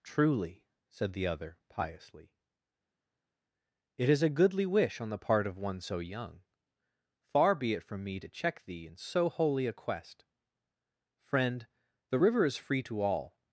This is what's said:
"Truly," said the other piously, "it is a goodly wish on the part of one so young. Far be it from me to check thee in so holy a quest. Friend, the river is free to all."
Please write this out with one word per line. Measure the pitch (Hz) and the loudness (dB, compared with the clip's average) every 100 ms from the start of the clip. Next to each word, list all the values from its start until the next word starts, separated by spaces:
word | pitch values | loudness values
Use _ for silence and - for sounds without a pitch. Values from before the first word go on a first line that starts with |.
"Truly," | - - 151 131 85 90 _ _ _ | -4 0 2 2 -2 -8 _ _ _
said | - 101 | -6 -6
the | 95 90 | -2 -2
other | 80 80 - _ | -2 -8 -14 _
piously, | - 82 78 - 78 82 _ _ _ _ _ _ _ _ _ _ _ _ _ _ _ _ - | -6 -6 -8 -20 -20 -20 _ _ _ _ _ _ _ _ _ _ _ _ _ _ _ _ -2
"it | 123 | 2
is | 147 | 4
a | 160 | 2
goodly | 143 190 190 190 | 4 4 4 0
wish | 202 151 - | 2 0 -2
on | 113 | -6
the | 104 | -6
part | - 107 101 | 2 2 2
of | 92 | -4
one | 98 92 | -6 -6
so | - 90 | -6 -6
young. | 87 104 101 85 _ _ _ _ _ _ _ _ | -6 -10 -12 -16 _ _ _ _ _ _ _ _
Far | _ 143 175 | _ 4 4
be | 175 120 | 4 0
it | 101 | -2
from | - 101 | -4 -8
me | 98 95 | -6 -8
to | 82 | -10
check | - 170 - | -4 -4 -4
thee | - 87 | -12 -12
in | 80 87 | -12 -14
so | - 180 175 | -4 0 0
holy | - 160 135 127 | 2 0 2 -2
a | |
quest. | - - 87 - - _ _ _ _ _ _ _ _ _ _ | -4 -6 -6 -10 -20 _ _ _ _ _ _ _ _ _ _
Friend, | _ 135 127 123 - _ _ _ _ | _ 0 0 -2 -12 _ _ _ _
the | 127 | 4
river | 190 240 160 | 4 4 0
is | - | -2
free | - 135 | -4 -4
to | - 107 | -2 -2
all." | 101 87 67 _ _ | 0 -2 -6 _ _